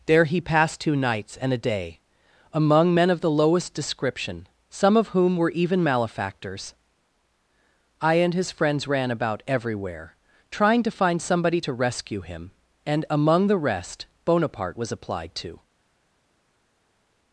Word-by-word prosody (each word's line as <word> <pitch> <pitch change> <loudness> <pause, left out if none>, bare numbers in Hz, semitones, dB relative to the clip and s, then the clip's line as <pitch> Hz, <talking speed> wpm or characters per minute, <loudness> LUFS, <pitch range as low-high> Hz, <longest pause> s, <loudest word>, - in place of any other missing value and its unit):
There 160 +1 +7
he 175 +3 -1
passed 160 0 +2
two 155 -3 0
nights 120 -6 -2
and 130 0 -2
a - - 0
day, 100 -9 -5 0.5
among 155 +3 +5
men 175 +1 +5
of 175 -3 +1
the 170 - 0
lowest 155 +3 +2
description, 125 - -5 0.2
some 200 +2 +3
of 225 -3 +3
whom 180 0 +2
were 170 -1 +1
even 175 +2 +1
malefactors. 105 -7 -3 1.3
I 160 +1 +3
and 175 0 +3
his 185 -1 -2
friends 145 -5 -1
ran 130 -3 0
about 110 -3 -4
everywhere, 100 - -5 0.3
trying 220 +3 +3
to 225 - -2
find 175 -4 0
somebody 175 0 +1
to 150 -4 -5
rescue 120 -4 -4
him, 85 +2 -14 0.3
and, 150 +1 -1
among 160 +6 +3
the 210 -1 +3
rest, 110 - -4 0.2
Bonaparte 135 - -1
was 115 -2 -6
applied - - -8
to. - - -10
150 Hz, 145 wpm, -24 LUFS, 115-175 Hz, 1.3 s, There